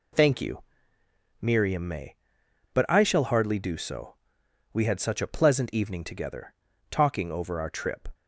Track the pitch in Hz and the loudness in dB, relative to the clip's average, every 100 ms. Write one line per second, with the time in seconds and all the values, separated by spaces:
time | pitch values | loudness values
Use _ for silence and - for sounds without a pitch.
0 | _ - 151 131 - - _ _ _ _ | _ 4 4 4 -4 -6 _ _ _ _
1 | _ _ _ _ 113 113 101 90 87 76 | _ _ _ _ 0 2 2 -2 -4 -6
2 | 71 _ _ _ _ _ _ - - 180 | -10 _ _ _ _ _ _ 0 4 4
3 | 208 175 127 117 107 104 98 82 - 60 | 4 2 2 2 2 -2 -2 -6 -8 -10
4 | 58 _ _ _ _ _ _ 110 110 - | -12 _ _ _ _ _ _ -2 0 0
5 | - 107 92 - 156 127 123 110 104 90 | -2 -2 -4 4 4 4 -2 -2 -2 -4
6 | 80 90 73 65 - _ _ _ _ - | -8 -8 -8 -8 -14 _ _ _ _ 2
7 | 147 - 87 82 85 85 80 - - - | 2 2 -4 -4 -4 -4 -4 -4 -4 -4
8 | - - | -10 -10